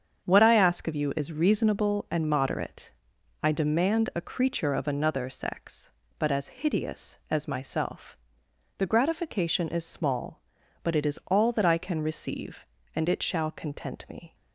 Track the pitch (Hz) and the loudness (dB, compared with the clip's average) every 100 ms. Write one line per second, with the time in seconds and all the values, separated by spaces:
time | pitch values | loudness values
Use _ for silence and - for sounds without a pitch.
0 | _ _ - 190 220 226 185 - - 156 | _ _ 4 6 8 8 6 2 -4 -2
1 | 143 - 147 151 180 214 214 208 208 208 | 0 0 -2 2 4 4 2 2 0 0
2 | - 170 156 147 135 - - - - _ | -2 -2 0 2 0 -2 -6 -10 -20 _
3 | _ _ _ _ 156 147 151 156 185 226 | _ _ _ _ -2 0 0 2 2 2
4 | 220 170 - - 254 - 147 139 135 143 | 0 -4 -8 -2 0 0 0 0 -2 0
5 | 156 143 127 - - - - - - _ | 0 0 -6 -6 -6 -8 -16 -18 -20 _
6 | _ _ 147 139 - - 302 180 - - | _ _ -2 -2 -4 -4 -2 0 -2 -8
7 | - - _ 156 147 127 135 160 139 - | -12 -14 _ -4 -2 -6 -4 -4 -4 -6
8 | - - _ _ _ _ _ - 190 220 | -18 -20 _ _ _ _ _ -4 2 2
9 | 285 320 320 - 170 - 165 170 - - | 2 -2 -4 -2 -2 -2 -2 -2 -4 -2
10 | 147 123 131 - _ _ _ _ 170 156 | 0 -2 -6 -14 _ _ _ _ -2 0
11 | 147 143 - 196 233 233 185 165 - 160 | 0 -4 0 2 2 2 2 2 0 -2
12 | 156 - - - - - - _ _ - | -2 -4 -6 -6 -8 -14 -20 _ _ -2
13 | 160 180 - 165 156 - 156 147 139 - | -2 -2 -2 -2 -4 -4 -8 -6 -10 -10
14 | - 156 165 _ _ | -12 -14 -14 _ _